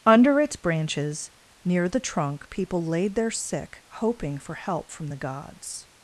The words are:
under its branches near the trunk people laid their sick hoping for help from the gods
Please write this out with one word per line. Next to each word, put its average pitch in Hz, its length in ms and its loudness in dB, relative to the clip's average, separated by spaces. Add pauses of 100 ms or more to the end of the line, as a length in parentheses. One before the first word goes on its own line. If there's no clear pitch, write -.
under 247 360 8
its 294 140 0
branches 156 720 -4 (340)
near 180 240 2
the 214 120 0
trunk 147 500 -4
people 180 340 -2
laid 170 300 -2
their 226 160 0
sick - 540 -8 (180)
hoping 170 380 -2
for 160 160 -12
help - 340 -6
from 151 200 -10
the 143 100 -8
gods - 720 -12 (140)